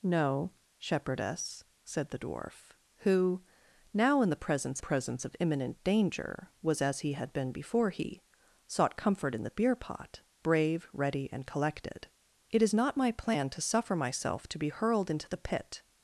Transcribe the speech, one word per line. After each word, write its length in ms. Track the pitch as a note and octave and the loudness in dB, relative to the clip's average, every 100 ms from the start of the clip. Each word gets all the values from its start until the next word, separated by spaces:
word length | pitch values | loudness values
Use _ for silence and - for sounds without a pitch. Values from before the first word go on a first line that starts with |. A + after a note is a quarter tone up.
"No, 480 | F#3+ E3+ C#3+ C#3 F3 _ _ _ | 2 2 2 2 -2 _ _ _
Shepherdess," 840 | - D3+ - B2+ G#2 E3+ - - - _ | -2 -2 0 -2 -4 -6 -10 -12 -18 _
said 260 | - - C#3+ | -6 -6 -4
the 80 | - | -6
dwarf, 540 | - - - - - - _ _ | -6 -6 -8 -12 -20 -20 _ _
who 460 | G3 F#3+ F#3 F#3 _ _ _ _ _ | 4 4 4 0 _ _ _ _ _
now 280 | G3+ B3 C#4+ | 2 4 6
in 80 | G#3 | 4
the 40 | |
presence 460 | D3 - C#3+ B2+ C3+ | 2 0 0 0 -6
presence 500 | - C#3 B2 A#2+ | -2 -2 0 -6
of 100 | B2+ - | -8 0
imminent 420 | E3+ D3 B2 - | 0 2 -2 -2
danger 680 | - G#3+ G3 - - - - _ | 2 4 4 0 -8 -10 -14 _
was 220 | D#3+ D3+ | 0 2
as 180 | C#3 C#3 | 0 0
he 120 | D3+ | -4
had 180 | C#3+ B2 | -4 -4
been 180 | D3+ C3 | -4 -4
before 380 | - D3 A#3 A3 | -6 -2 2 2
he 320 | - - - _ _ _ _ _ | 0 -6 -8 _ _ _ _ _
sought 300 | - D#3 - | 2 2 2
comfort 380 | G#3 G3 C#3+ | 0 2 -2
in 80 | A2+ | -2
the 80 | - | -6
beer 240 | - A#3+ | 0 2
pot, 460 | B3 - - - - _ _ | 2 -4 -10 -12 -18 _ _
brave, 460 | D#3+ D#3+ D#3 E3 - | 2 4 4 0 -6
ready, 380 | - C#3+ C#3 C3+ | -2 0 0 -4
and 140 | - C3 | -8 -6
collected, 600 | C#3+ D3+ - - - - _ _ _ _ | -2 -2 -2 -12 -12 -16 _ _ _ _
"it 100 | A3 | 4
is 140 | G#3+ | 4
not 220 | G#3 C4+ C#4 | 4 2 2
my 140 | B3+ | 0
plan 380 | A3+ - E3 C3+ | 0 -2 0 0
to 100 | - | -2
suffer 360 | - A3+ - F3+ | 0 0 0 -2
myself 500 | B2+ C3 - G2 - | 0 -2 -4 -4 -8
to 100 | D#3 | -4
be 100 | D3+ | -4
hurled 400 | - A3+ A3 F#3 | 0 0 2 0
into 200 | D3+ - | -4 -4
the 80 | F3+ | -8
pit. 440 | - - - - _ _ | -4 -4 -6 -16 _ _